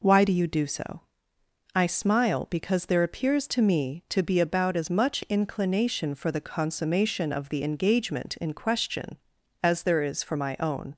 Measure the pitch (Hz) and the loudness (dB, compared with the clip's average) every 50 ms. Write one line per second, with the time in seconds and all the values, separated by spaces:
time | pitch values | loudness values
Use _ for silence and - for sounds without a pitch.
0 | - 196 196 196 202 196 185 175 175 160 - 156 147 143 - - - - - 165 | 6 6 6 6 6 6 4 2 2 2 2 0 0 0 -4 -8 -8 -8 -10 -14
1 | _ _ _ _ _ _ _ _ _ _ _ _ _ _ _ 190 180 170 - - | _ _ _ _ _ _ _ _ _ _ _ _ _ _ _ 2 2 2 0 -2
2 | - 202 202 233 247 214 151 131 - _ - 165 - - 196 180 - - 180 175 | 0 2 2 4 4 2 0 0 -2 _ -4 -6 -2 0 -2 -2 2 2 2 2
3 | 170 170 - - - 262 285 294 - - - 254 220 202 180 156 139 131 139 175 | 2 2 0 0 0 2 2 2 -2 -2 0 2 4 4 4 2 0 -2 -6 -8
4 | _ _ - 190 170 - 185 175 170 160 - 185 185 185 175 170 156 - 175 190 | _ _ -2 -2 0 2 2 2 2 2 2 0 0 0 0 -2 -2 0 0 2
5 | 240 277 - - - _ 208 202 208 196 - - 196 185 185 202 233 240 - - | 2 0 -2 -6 -4 _ 0 0 0 -2 -2 -2 0 0 2 0 0 0 -2 -2
6 | - 147 143 - - 165 143 151 - - - - 156 156 - - 160 156 170 190 | -4 -4 -4 -2 -4 -4 -4 -4 -8 -6 -4 -2 -2 -2 -2 -4 -2 0 2 2
7 | 214 214 - - 170 151 - 147 139 139 - 143 147 147 151 143 185 196 226 247 | 0 0 -2 -4 -4 -2 -2 -4 -4 -4 -4 -4 -2 -2 -2 0 2 2 2 2
8 | 220 - 156 131 - - - - 170 156 147 - - 220 233 - - - - - | 0 -2 -6 -6 -6 -8 -8 -6 -6 -6 -6 -4 -4 -2 -2 -2 -4 -6 -6 -8
9 | - - - - _ _ _ _ _ _ _ _ - 175 175 170 - 180 170 156 | -8 -10 -14 -18 _ _ _ _ _ _ _ _ 0 0 0 2 0 0 2 2
10 | 147 143 135 - - - 160 147 139 135 135 - 160 160 143 - - - - | 0 -2 -4 -6 -6 -4 -4 -4 -2 -4 -4 -2 -2 -2 -2 -4 -8 -10 -12